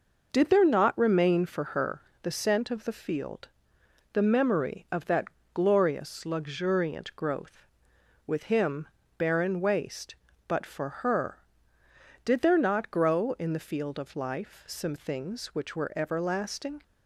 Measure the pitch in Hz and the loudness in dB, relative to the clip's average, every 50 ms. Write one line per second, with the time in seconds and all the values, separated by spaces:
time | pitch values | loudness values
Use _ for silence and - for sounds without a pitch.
0 | _ _ _ _ _ _ - 254 302 - 381 403 392 320 247 190 196 233 - - | _ _ _ _ _ _ 2 2 4 6 6 6 6 6 6 6 4 4 4 2
1 | 233 226 196 180 175 180 175 170 180 - - - 147 - - 143 135 - - - | 4 4 6 6 6 6 4 4 0 -2 -4 -6 -6 -4 -2 -2 -2 -2 -4 -10
2 | _ _ _ _ - 175 - - - 220 208 208 240 - 247 214 - 240 220 - | _ _ _ _ -8 -6 -6 -2 0 0 0 0 0 -4 -8 -6 -6 -8 -8 -8
3 | - - 175 139 135 - - - - _ _ _ _ _ _ _ _ _ _ _ | -6 -6 -4 -4 -4 -8 -10 -14 -16 _ _ _ _ _ _ _ _ _ _ _
4 | _ _ - 208 202 214 226 254 269 254 214 160 131 - - - - _ - 175 | _ _ -2 0 2 4 4 2 2 2 2 0 0 -2 -6 -10 -10 _ -6 -6
5 | - - 175 151 - - _ _ _ _ _ - 175 196 202 202 185 165 139 135 | -2 0 0 0 0 -4 _ _ _ _ _ 0 2 4 4 4 4 2 0 -4
6 | - - - - - 165 160 160 151 147 143 139 180 185 190 185 175 156 - - | -10 -12 -14 -12 -8 -6 -6 -6 -6 -8 -8 -4 -2 0 0 0 0 -2 -4 -8
7 | - - _ - 160 151 139 - - - _ - _ _ _ _ _ _ _ _ | -12 -14 _ -6 -4 -4 -4 -6 -8 -14 _ -20 _ _ _ _ _ _ _ _
8 | _ _ _ _ _ - 156 151 - - 220 226 196 156 139 147 151 - _ _ | _ _ _ _ _ -4 -4 -4 -2 0 0 2 2 0 -2 -6 -10 -14 _ _
9 | _ _ _ _ 165 160 165 165 175 190 190 175 180 202 208 170 - - - - | _ _ _ _ 0 2 2 2 0 0 -2 0 0 0 0 0 -2 -6 -12 -16
10 | - - - _ _ _ _ _ _ - 170 - - - - - 127 139 - - | -16 -16 -18 _ _ _ _ _ _ -4 -4 -4 -4 -6 -8 -8 -8 -8 -6 -4
11 | - 247 233 175 131 - - _ _ _ _ _ _ _ _ _ _ _ _ _ | -2 0 0 0 -2 -4 -10 _ _ _ _ _ _ _ _ _ _ _ _ _
12 | - - - _ _ - 247 254 - 330 359 339 254 190 202 214 226 _ - 180 | -20 -20 -20 _ _ 0 2 4 4 4 4 4 4 2 0 -2 -4 _ 0 2
13 | 165 160 160 170 208 269 - - 170 165 160 156 - - 165 143 147 147 139 151 | 4 4 4 2 0 -2 -4 -4 -2 -4 -4 -4 -4 -4 -4 -4 -4 -4 -6 -8
14 | 139 - - 147 131 127 131 151 214 - - - - - - - - 165 147 - | -10 -8 -6 -6 -4 -4 -4 -6 -8 -10 -16 -20 -18 -16 -10 -6 -6 -6 -6 -6
15 | _ - 143 131 131 170 226 247 - - _ 156 - - - 165 147 - - 156 | _ -6 -6 -6 -6 -8 -10 -10 -12 -8 _ -6 -6 -6 -6 -6 -6 -4 -4 -6
16 | 156 - 160 165 175 180 180 196 208 196 - - - 277 294 294 _ _ _ _ | -4 -4 -4 -4 -2 -2 -2 -2 -4 -6 -8 -8 -8 -10 -10 -10 _ _ _ _
17 | _ | _